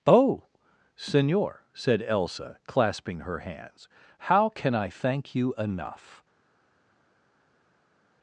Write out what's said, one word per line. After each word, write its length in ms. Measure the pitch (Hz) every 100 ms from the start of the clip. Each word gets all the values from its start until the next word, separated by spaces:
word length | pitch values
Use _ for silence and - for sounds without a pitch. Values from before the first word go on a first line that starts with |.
| -
"Oh! 360 | 208 269 87 _ _ _ _ _ -
Señor," 640 | - 143 139 190 180 - _
said 280 | - - 110
Elsa, 560 | 117 107 85 - 71 - -
clasping 540 | 135 107 - - 85
her 180 | 73 82
hands, 480 | 80 80 - _ - _ - _
"how 300 | - 190 220
can 260 | - 139
I 140 | 117 95
thank 440 | - 131 135 -
you 180 | 127 127 123
enough?" 640 | 107 92 62 - - - _ _ _ _ _ _ _ _ _ _ _ _ _ _ _ _ _ _ _ _